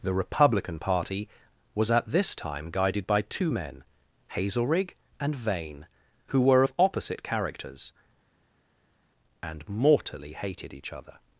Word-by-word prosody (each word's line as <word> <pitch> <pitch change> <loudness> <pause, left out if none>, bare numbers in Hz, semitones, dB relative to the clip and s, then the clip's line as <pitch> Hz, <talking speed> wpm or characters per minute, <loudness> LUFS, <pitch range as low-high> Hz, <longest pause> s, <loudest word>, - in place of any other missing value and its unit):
The 95 0 -1
republican 95 - +3
party 95 +3 -1 0.5
was 110 +2 +2
at 120 0 +3
this 185 +6 +3
time 75 +1 -6
guided 95 +2 0
by 105 +1 +3
two 165 - 0
men, 70 - -5 0.5
Hazelrig 120 - 0 0.3
and 145 +1 -1
Vane, 85 - -5 0.4
who 135 - +2
were 130 0 +7
of 135 - +3
opposite 190 +2 +2
characters, 65 0 -5 1.5
and 80 -1 -9
mortally 105 - +2
hated 95 +2 -7
each 70 - -9
other. - - -14
100 Hz, 125 wpm, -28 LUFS, 85-130 Hz, 1.5 s, were